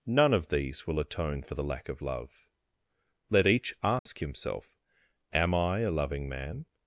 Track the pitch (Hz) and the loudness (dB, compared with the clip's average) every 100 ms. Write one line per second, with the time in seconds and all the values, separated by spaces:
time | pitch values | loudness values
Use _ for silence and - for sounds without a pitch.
0 | - 127 147 107 78 73 67 67 - 78 | 2 4 6 4 2 -2 -2 -6 -4 -2
1 | 73 - 78 71 - 71 71 65 - 64 | -2 -4 -4 -4 -6 -6 -4 -6 -6 -8
2 | 69 64 64 - _ _ _ _ _ _ | -6 -6 -8 -18 _ _ _ _ _ _
3 | _ _ _ 104 95 120 - - 104 123 | _ _ _ 4 6 4 0 -2 0 0
4 | - - 71 67 - 50 - _ _ _ | -4 -8 -8 -6 -6 -6 -10 _ _ _
5 | _ _ _ - 85 87 87 98 113 78 | _ _ _ 0 2 2 2 0 0 0
6 | 71 71 69 65 69 113 165 _ | -2 -4 -6 -6 -6 -8 -12 _